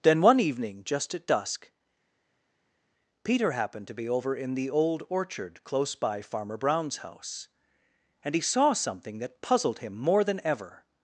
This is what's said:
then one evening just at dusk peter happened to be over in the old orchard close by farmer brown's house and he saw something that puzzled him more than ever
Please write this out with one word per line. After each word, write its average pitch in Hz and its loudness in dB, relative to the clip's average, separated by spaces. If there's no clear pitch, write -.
then 156 8
one 247 8
evening 117 -2
just - -4
at 175 -8
dusk - -2
peter 233 2
happened 107 -4
to 113 -12
be 113 -6
over 127 0
in 131 -4
the 131 -2
old 160 2
orchard 180 -6
close 139 -2
by 104 -2
farmer 107 -6
brown's 147 -2
house - -14
and 147 -4
he 165 2
saw 269 2
something 107 -6
that - -10
puzzled - 2
him 101 -8
more 175 4
than 190 -2
ever 107 -4